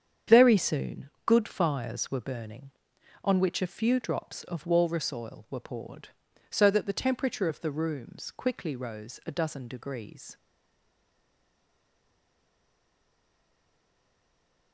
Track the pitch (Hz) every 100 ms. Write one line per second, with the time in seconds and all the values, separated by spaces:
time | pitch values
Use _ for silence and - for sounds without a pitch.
0 | _ _ - 233 254 208 - 143 131 120
1 | 135 _ - 233 220 - 165 139 117 117
2 | - 135 113 123 110 110 139 _ _ _
3 | - - - 190 180 - 180 - 226 254
4 | - 139 - - - 165 170 170 170 165
5 | - 123 117 - - 127 - 120 - -
6 | - _ _ _ _ - 202 196 208 -
7 | 254 254 262 - 175 151 160 143 160 147
8 | 117 - - - 254 - 165 127 123 107
9 | 110 - - 156 160 139 120 123 139 131
10 | 104 - - - _ _ _ _ _ _
11 | _ _ _ _ _ _ _ _ _ _
12 | _ _ _ _ _ _ _ _ _ _
13 | _ _ _ _ _ _ _ _ _ _
14 | _ _ _ _ _ _ _